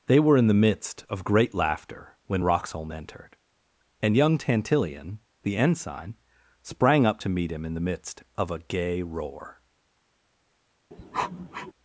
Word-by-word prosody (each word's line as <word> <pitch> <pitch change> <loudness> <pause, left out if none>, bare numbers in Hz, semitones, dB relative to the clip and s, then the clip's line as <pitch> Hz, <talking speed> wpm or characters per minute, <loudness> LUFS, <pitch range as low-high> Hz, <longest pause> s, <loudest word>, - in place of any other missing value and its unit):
They 135 +3 +7
were 150 -1 +6
in 120 -3 +5
the 105 - +5
midst 105 0 +1
of 95 - -6
great 110 +4 +3
laughter 80 -5 -4
when 95 -2 -2
Roxholm 85 -3 -2
entered, 80 -1 -16 0.7
and 105 +1 +2
young 155 +3 +5
Tantillion, 110 - -1 0.2
the 100 0 -3
ensign, 155 +7 -1 0.5
sprang 130 0 +4
up 110 - +1
to - - -5
meet 90 -2 -2
him 80 -1 -7
in 80 - -7
the 80 - -6
midst 90 0 -6
of - - -2
a 85 - -6
gay 90 +1 -4
roar. 85 -2 -10
95 Hz, 140 wpm, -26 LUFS, 85-115 Hz, 0.7 s, They